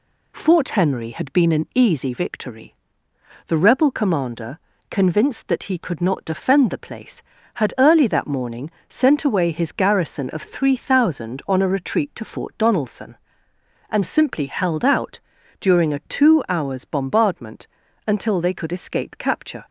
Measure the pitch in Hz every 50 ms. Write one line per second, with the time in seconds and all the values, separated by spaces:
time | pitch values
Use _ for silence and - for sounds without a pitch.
0 | _ _ _ _ _ _ _ - - 311 339 339 254 - - 208 170 147 135 120
1 | 117 117 120 - 131 - _ 180 170 170 160 151 160 _ _ 247 254 220 170 131
2 | - 131 123 - 175 - - - - 131 110 113 110 - _ _ _ _ _ _
3 | _ _ _ _ _ _ - - _ - 170 156 160 208 254 - 311 277 - -
4 | 220 190 170 143 131 123 117 - 113 113 147 - _ _ _ _ _ _ - 196
5 | 196 180 165 208 233 294 240 - - - 180 - - - 190 175 - - 175 -
6 | 175 185 190 - _ - 156 - - - 269 294 269 190 139 - - - 123 110
7 | 110 - - - _ _ _ _ _ _ _ - 220 208 - - 262 294 339 320
8 | 285 202 - 139 - - 143 131 123 120 117 120 131 160 _ _ _ _ - -
9 | - 262 294 285 - 285 220 190 175 170 160 - 170 151 - - 190 196 208 196
10 | 160 - - - 131 131 - - - - - - 269 269 269 - - - 262 262
11 | 240 185 147 - 117 110 123 135 - - 196 185 190 185 190 190 - - - 170
12 | 143 - _ - 226 - - 131 - - _ _ 214 233 214 170 131 120 - -
13 | - 131 120 _ _ _ _ _ _ _ _ _ _ _ _ _ _ _ - 208
14 | 190 - - 311 311 269 - - 139 139 - - 196 175 160 151 - 269 269 156
15 | - - - - _ _ _ _ _ _ _ _ - 190 180 175 170 151 147 147
16 | _ _ - - 285 311 320 311 - - 185 170 147 139 131 127 - _ - 143
17 | 135 131 - 214 226 202 170 _ 120 110 110 - - _ _ _ _ _ _ _
18 | _ - 208 202 - 220 202 175 165 180 190 - - 156 - 180 - - - 139
19 | - - - _ - 277 - _ - - - 113 - _